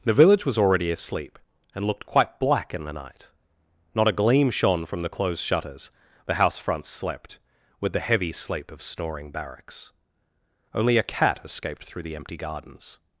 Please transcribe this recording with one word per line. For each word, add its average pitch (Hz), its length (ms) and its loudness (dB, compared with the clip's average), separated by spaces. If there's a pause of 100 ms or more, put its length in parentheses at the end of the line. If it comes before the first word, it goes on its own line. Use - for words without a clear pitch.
The 113 100 2
village 180 320 8
was 117 120 0
already 95 320 4
asleep, 82 480 -6 (380)
and 101 100 -4
looked 104 200 -4
quite - 340 2
black 131 340 0
in 80 120 -8
the 76 80 -8
night. 71 340 -14 (680)
Not - 140 4
a 104 60 2
gleam 123 360 4
shone 92 360 2
from 87 160 -6
the 85 80 -2
closed 90 340 -2
shutters, 76 480 -4 (340)
the 87 100 -2
house 95 220 2
fronts 78 320 -4
slept, - 480 -8 (420)
with 95 140 -4
the 101 60 -2
heavy 92 320 0
sleep - 400 -6
of 76 100 -14
snoring 76 500 -8
barracks. 73 600 -12 (840)
Only 120 240 2
a 107 60 2
cat - 400 0
escaped - 400 -8
through - 200 -12
the 78 120 -8
empty 76 220 -10
gardens. 78 600 -10 (220)